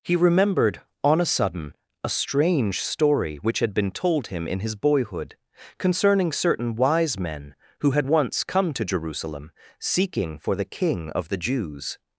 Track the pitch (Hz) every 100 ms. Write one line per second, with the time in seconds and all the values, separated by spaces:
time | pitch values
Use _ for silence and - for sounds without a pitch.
0 | - 170 175 175 202 160 113 - _ _
1 | 143 160 175 - 98 90 76 - _ _
2 | - - - 139 165 165 107 - - -
3 | 147 139 82 76 107 - 113 101 101 -
4 | 180 156 117 87 82 95 110 104 147 143
5 | 113 87 73 - _ _ - _ 185 180
6 | 202 196 175 - 131 - 117 113 131 160
7 | 165 98 87 73 71 - _ _ 143 135
8 | 135 160 131 - - 185 185 - 101 90
9 | 80 73 80 73 73 _ - _ - -
10 | 190 117 85 78 - 95 98 - 175 101
11 | 80 - 82 95 113 135 82 71 - -
12 | _